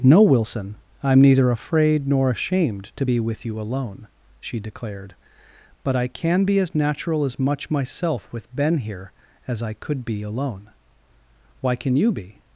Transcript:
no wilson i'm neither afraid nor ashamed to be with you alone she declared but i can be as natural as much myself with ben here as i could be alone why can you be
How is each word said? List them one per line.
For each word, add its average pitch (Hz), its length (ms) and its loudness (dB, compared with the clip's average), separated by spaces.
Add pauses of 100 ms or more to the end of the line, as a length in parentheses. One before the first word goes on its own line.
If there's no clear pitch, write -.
no 147 180 8
wilson 113 560 2 (260)
i'm 135 180 6
neither 131 300 6
afraid 151 560 0
nor 135 220 2
ashamed 120 680 -2
to 135 100 -2
be 120 160 2
with 113 280 -4
you 110 140 -6
alone 113 480 -6 (320)
she - 200 -8
declared 104 560 -10 (680)
but 131 140 0
i 123 100 0
can 175 380 0
be 196 140 2
as 185 160 -2
natural 151 500 -2
as 131 140 -4
much 139 320 -2
myself 143 600 -4
with 120 240 -12
ben 147 240 0
here 95 340 -8 (340)
as 113 160 -4
i 110 100 -4
could 131 320 -6
be 104 180 -4
alone 107 460 -6 (920)
why 127 140 0
can 127 220 0
you 214 140 2
be 101 320 -8 (120)